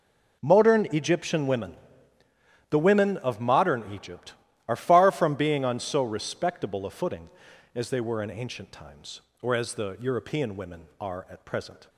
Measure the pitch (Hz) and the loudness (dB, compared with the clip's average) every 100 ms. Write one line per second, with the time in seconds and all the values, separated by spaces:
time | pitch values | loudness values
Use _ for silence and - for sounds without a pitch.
0 | _ _ _ _ 135 196 220 220 202 151 | _ _ _ _ 6 8 8 4 2 -2
1 | 123 - - 165 135 127 95 - - _ | 0 -2 0 -2 0 -2 -4 -12 -20 _
2 | _ _ _ _ _ _ _ 151 175 208 | _ _ _ _ _ _ _ 2 4 4
3 | 202 185 131 110 120 139 190 127 101 101 | 4 0 -4 -2 2 4 4 0 -4 -14
4 | - 87 - - _ _ - 120 - 175 | -14 -16 -18 -20 _ _ -6 -6 6 8
5 | 190 185 160 143 151 147 127 120 - 147 | 8 4 0 2 0 0 -2 -4 -2 -2
6 | 123 107 - - 175 175 113 98 95 - | -2 -4 -8 -4 -4 -4 -6 -6 -8 -6
7 | 180 87 82 - - - _ 120 120 131 | -6 -6 -14 -20 -20 -20 _ -8 -4 -4
8 | 113 110 104 98 123 - 98 - 73 73 | -4 -4 -6 -8 -10 -10 -16 -18 -20 -20
9 | - - _ _ 120 120 117 - 101 95 | -20 -20 _ _ -2 -2 -2 -6 -8 -6
10 | 123 120 - 151 123 98 90 85 80 _ | -4 -4 -4 -4 -4 -6 -10 -14 -20 _
11 | 101 90 - 90 - 110 - - - | -8 -8 -12 -20 -8 -8 -8 -20 -20